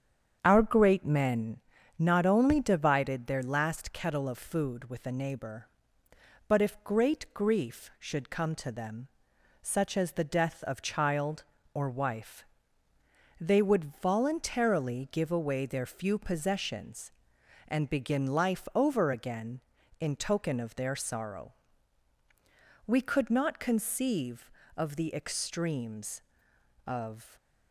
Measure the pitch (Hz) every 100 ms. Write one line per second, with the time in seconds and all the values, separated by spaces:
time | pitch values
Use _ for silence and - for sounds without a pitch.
0 | _ _ _ _ 175 208 220 226 208 190
1 | - 147 131 117 110 - _ _ _ -
2 | 165 175 175 208 262 302 240 175 151 139
3 | 139 131 120 135 127 143 156 156 - -
4 | 175 147 135 123 - 165 139 120 123 123
5 | 127 127 139 135 113 110 - _ _ _
6 | _ - - - _ 214 208 - - 208
7 | 254 320 - - 208 220 117 - - _
8 | - 151 127 - 160 156 135 117 110 110
9 | 131 _ _ _ _ _ - 202 202 202
10 | 180 - 151 170 165 - - - - -
11 | 147 147 147 156 - _ _ 151 139 123
12 | 135 113 - - - _ _ _ _ _
13 | _ _ _ _ 165 202 196 202 147 -
14 | 185 208 277 311 - 247 233 180 127 123
15 | 135 160 160 170 143 135 135 135 127 -
16 | 185 208 - 170 185 196 - 107 - -
17 | - _ _ _ _ - - 151 143 147
18 | 123 143 135 147 185 202 - 220 285 254
19 | 160 120 127 113 113 127 _ _ _ _
20 | 156 139 - 202 - 127 117 - 131 135
21 | - 113 110 95 57 _ _ _ _ _
22 | _ _ _ _ _ _ _ _ - 254
23 | - 277 233 240 294 - - 226 - -
24 | 262 196 123 120 - - - - 156 143
25 | 160 147 - - - - 170 143 117 107
26 | - - _ _ _ _ _ _ - 123
27 | 113 113 - - _ _ _